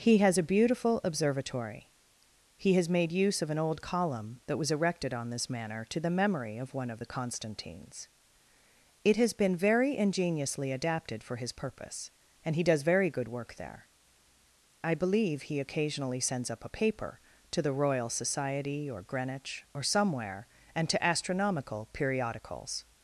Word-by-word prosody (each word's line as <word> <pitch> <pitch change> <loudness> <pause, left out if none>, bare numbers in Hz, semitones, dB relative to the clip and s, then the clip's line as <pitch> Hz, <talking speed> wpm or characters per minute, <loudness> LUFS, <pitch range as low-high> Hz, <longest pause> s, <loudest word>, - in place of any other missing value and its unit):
'He 230 -2 +8
has 195 -2 +6
a 185 +1 +1
beautiful 230 +1 +5
observatory. 140 - -2 0.7
He 195 - +4
has 180 -2 +4
made 175 -2 +3
use 195 +1 +3
of 160 - -3
an 155 - 0
old 160 0 -1
column 125 - -3
that 145 - -1
was 160 -1 0
erected 160 -4 +1
on 120 -1 -5
this 120 -1 -2
manor 110 -3 -6
to - - -2
the 170 +1 -1
memory 175 - +1
of 130 +2 -8
one 130 -2 -4
of 115 0 -10
the 120 - -8
Constantines. 115 -5 -8 1.0
It 210 +2 +6
has 235 -3 +5
been 190 -4 +2
very 235 +8 +4
ingeniously 165 -9 +1
adapted 130 -5 -2
for 125 - -7
his 120 -1 -5
purpose, - - -9 0.3
and 160 -1 0
he 175 - +2
does 160 -5 +5
very 185 +1 +5
good 125 -4 -4
work 120 0 -9
there. - - -14 1.0
I 165 - +3
believe 180 -3 +1
he 145 0 -4
occasionally 140 -3 -2
sends 125 -2 0
up 115 - -8
a - - -10
paper 220 0 -2 0.3
to 170 - +1
the 145 -3 0
Royal 135 -4 +1
Society, 140 +3 -2
or 125 - -8
Greenwich, 130 0 -6
or 140 -1 -7
somewhere, 120 - +1 0.3
and 165 -1 0
to - - +2
astronomical 170 - +1
periodicals.' 130 -6 -3
150 Hz, 165 wpm, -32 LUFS, 125-180 Hz, 1.0 s, He